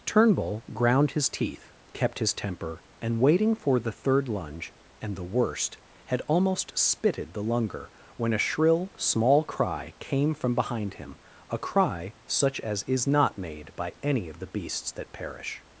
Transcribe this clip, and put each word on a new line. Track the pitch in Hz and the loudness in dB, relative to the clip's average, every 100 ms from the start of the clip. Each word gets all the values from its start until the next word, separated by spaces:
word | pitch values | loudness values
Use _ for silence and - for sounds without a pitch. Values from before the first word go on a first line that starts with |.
Turnbull | - 214 226 139 87 107 - | 2 4 6 4 0 -4 -6
ground | 113 120 131 147 | 2 4 6 4
his | 151 - | 2 -2
teeth, | - 107 - - - - | -2 -4 -4 -18 -20 -18
kept | - 123 - | -2 -2 0
his | 110 | -2
temper, | - 101 90 82 82 - - | -2 -6 -4 -8 -8 -16 -8
and | 113 113 | -4 4
waiting | 131 180 214 | 4 6 2
for | 220 - 127 | 0 2 2
the | 113 | 0
third | - 135 135 135 | -4 0 0 0
lunge, | 104 76 80 - - - - | -4 -6 -8 -10 -14 -20 -10
and | 104 | -8
the | 95 | -6
worst, | 90 110 101 - - - - - | -2 0 0 0 -6 -8 -20 -20
had | - 127 - | -4 -4 0
almost | 165 190 185 - - | 2 2 0 -4 -2
spitted | - - - - 80 | -2 0 -2 -2 -6
the | 98 | -4
lunger | 107 120 110 71 - - - - | 0 0 0 -4 -12 -18 -20 -2
when | 113 | 0
a | 110 | 0
shrill, | - - 160 165 185 - | 0 2 4 4 0 -4
small | - 113 117 143 | -2 2 4 4
cry | 156 - 107 78 71 - | 2 -2 -2 -2 -8 -12
came | - 135 147 | -4 0 0
from | 151 123 | 0 0
behind | 123 - 117 101 | 0 -2 -2 -4
him, | - 73 71 - - - | -6 -12 -14 -20 -20 -8
a | 120 | -6
cry | - 196 170 90 92 - - | 0 2 2 -2 -8 -12 -6
such | - 139 - | 0 0 0
as | 110 104 | -4 -4
is | - 131 135 | -2 0 2
not | 147 127 - | 4 2 0
made | 87 76 73 | -8 -10 -12
by | - 87 - | -6 -6 -4
any | 143 135 85 | -2 -2 -2
of | 78 | -10
the | 92 | -8
beasts | 107 85 - - | -6 -6 -6 -8
that | - - | -8 -12
perish. | - 80 65 - - - - | -10 -10 -8 -10 -12 -16 -20